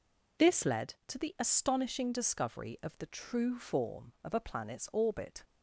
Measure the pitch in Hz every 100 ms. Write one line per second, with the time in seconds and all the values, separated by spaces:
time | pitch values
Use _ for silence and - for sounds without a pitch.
0 | _ _ _ _ 330 - 147 110 120 -
1 | - - 302 - 233 - - 262 262 -
2 | 247 247 226 - 120 - 110 - 156 -
3 | 156 - - 240 240 240 - 143 113 101
4 | 120 _ 139 226 - 120 107 131 - 214
5 | 226 196 - - - _